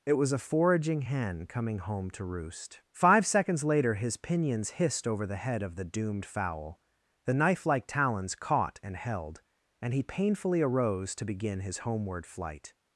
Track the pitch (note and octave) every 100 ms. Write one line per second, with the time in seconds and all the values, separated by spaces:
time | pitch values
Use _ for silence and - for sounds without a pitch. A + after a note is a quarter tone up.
0 | - C#3+ C#3 C3+ - D#3 F3 F3 D3+ D#3
1 | B2 C#3 G#2+ E2+ F2 A#2+ A#2 G#2 F2 G2+
2 | F#2 - F#2 F2+ D#2+ - - - _ -
3 | F3+ G#3+ G3 G#3 G3 E3 D3 D3+ B2 G2+
4 | A#2+ - - E3+ D#3 A2+ G#2 - E3+ -
5 | A#2 G#2+ G2+ F#2+ B2+ A#2 G2 E2+ F2+ A2
6 | A2 G2+ F#2+ G#2+ F#2 D#2+ D2+ - _ _
7 | _ _ - C3 E3 F3+ D#3+ C3+ - C#3+
8 | C#3 G#2 F#2+ - - C#3+ F#2 - G2+ F#2
9 | B2 G2+ D#2 D#2+ _ _ _ _ A#2+ C3+
10 | - - G3+ G3+ F#3 F3 C#3+ B2+ A#2 F#2+
11 | F#2+ - G#2+ F#2+ G#2+ F#2+ F#2+ F#2 A#2+ A2+
12 | G2 F2+ E2 - E2+ D2+ - _ _